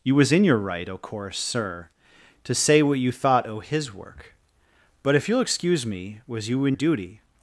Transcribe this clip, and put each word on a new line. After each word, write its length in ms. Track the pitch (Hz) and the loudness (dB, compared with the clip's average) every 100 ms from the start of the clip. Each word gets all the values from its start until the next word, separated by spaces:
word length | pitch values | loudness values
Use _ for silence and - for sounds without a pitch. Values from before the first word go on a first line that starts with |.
You 120 | 131 | 4
was 160 | 139 139 | 4 6
in 120 | 165 | 4
your 140 | 196 117 | 4 2
right, 320 | 98 87 90 | 0 -6 -8
o' 80 | 95 | -12
course, 400 | - 107 98 - | -12 -10 -10 -8
sir, 520 | - 123 101 85 85 _ _ _ _ _ | -6 -4 -6 -8 -16 _ _ _ _ _
to 120 | - | -6
say 260 | 120 - 151 | -2 4 4
what 160 | 143 139 | 4 2
you 140 | 127 | -2
thought 360 | 120 135 127 113 | 0 2 2 0
o' 120 | 107 | -12
his 340 | 101 151 139 | -6 -6 -6
work; 420 | 95 - - - _ _ _ _ _ _ _ | -14 -20 -20 -20 _ _ _ _ _ _ _
but 120 | 135 | 2
if 140 | 143 - | 2 2
you'll 120 | 247 | 0
excuse 440 | 240 - 175 170 | 0 -2 0 0
me, 340 | 117 92 95 107 - | -2 -8 -12 -16 -10
was 220 | 113 107 | -10 -4
you 160 | 131 | 0
in 100 | 139 | 0
duty? 520 | 135 151 139 90 107 _ _ | 0 0 -2 -6 -16 _ _